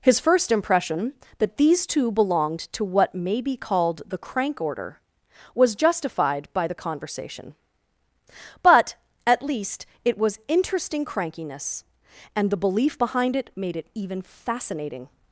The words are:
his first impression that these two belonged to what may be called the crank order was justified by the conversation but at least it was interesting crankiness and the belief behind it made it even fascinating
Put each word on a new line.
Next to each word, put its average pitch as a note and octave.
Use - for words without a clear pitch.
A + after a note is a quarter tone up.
his B3+
first F4
impression F#3+
that -
these D#4
two B3
belonged E3+
to -
what F#3+
may F#3
be B3+
called E3+
the F#3+
crank C#4
order A#2+
was A#3
justified D#3+
by E3+
the F3
conversation -
but D4
at B3+
least B3+
it A#3
was G#3
interesting E4
crankiness D#3+
and G#3
the G3
belief G3+
behind B3
it C4+
made F#3
it E3
even F#3+
fascinating D3+